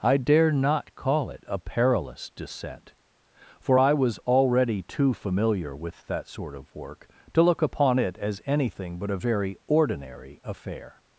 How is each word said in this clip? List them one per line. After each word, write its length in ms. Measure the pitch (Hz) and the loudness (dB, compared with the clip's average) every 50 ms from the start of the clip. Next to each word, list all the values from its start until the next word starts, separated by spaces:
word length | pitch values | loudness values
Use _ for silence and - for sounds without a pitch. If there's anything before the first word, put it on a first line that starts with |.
| - | 4
I 140 | 117 139 | 2 2
dare 340 | 139 127 143 147 160 160 160 | 2 4 4 4 4 4 4
not 440 | 151 139 131 139 156 143 - - _ | 2 2 2 2 0 0 -4 -8 _
call 340 | - - 131 143 156 123 92 | -6 -2 0 0 0 -2 -4
it 140 | - - _ | -8 -12 _
a 120 | - 104 95 | -6 -6 -6
perilous 720 | _ - - 120 120 131 123 95 73 65 - - - - | _ -4 0 2 2 4 2 2 0 -4 -10 -12 -16 -16
descent, 640 | _ - 80 - - - - 78 65 - _ - _ _ _ _ _ _ _ _ _ _ - - - _ | _ -10 -10 -10 -8 -10 -10 -10 -10 -12 _ -20 _ _ _ _ _ _ _ _ _ _ -20 -20 -20 _
for 200 | _ - 131 | _ 4 4
I 140 | 131 131 139 | 6 6 4
was 260 | 151 147 131 123 110 - | 4 2 2 0 0 -4
already 640 | _ 127 123 131 135 127 123 123 127 117 110 98 | _ 2 2 4 4 4 4 2 2 2 0 -4
too 300 | 87 - - - 139 135 | -4 -6 -2 0 2 2
familiar 640 | 120 - - 101 90 98 110 113 107 95 82 71 69 | 2 0 -2 -2 0 2 2 2 0 0 -2 -6 -8
with 300 | 71 80 82 - - _ | -6 -8 -8 -8 -10 _
that 180 | - 92 82 - | -6 -6 -6 -6
sort 300 | - - - 90 76 69 | -8 -10 -10 -8 -8 -8
of 180 | 69 71 _ _ | -12 -14 _ _
work 360 | 80 71 69 73 _ - _ _ - - - - | -12 -10 -10 -12 _ -18 _ _ -20 -20 0 2
to 80 | 160 | 4
look 200 | 170 175 190 - | 4 4 4 2
upon 380 | 160 139 - - 147 131 123 131 | 0 -2 0 2 2 2 4 2
it 180 | 117 92 92 | 0 0 -2
as 240 | - 104 107 104 - _ | -4 -4 -4 -4 -4 _
anything 520 | 135 139 151 139 113 - - 95 87 87 | -2 0 0 0 -2 -4 -6 -8 -8 -6
but 120 | 87 101 98 | -6 -4 -4
a 80 | 101 | -4
very 400 | 92 95 120 113 104 101 95 98 - _ | -2 0 0 0 0 -2 -4 -6 -8 _
ordinary 720 | - 147 160 160 127 101 73 69 65 62 62 65 67 73 - | 0 2 2 2 2 -2 -6 -6 -12 -14 -14 -16 -16 -18 -14
affair. 600 | _ 117 101 - - 101 85 65 - - - _ _ _ _ | _ -10 -10 -10 -8 -10 -10 -8 -10 -16 -20 _ _ _ _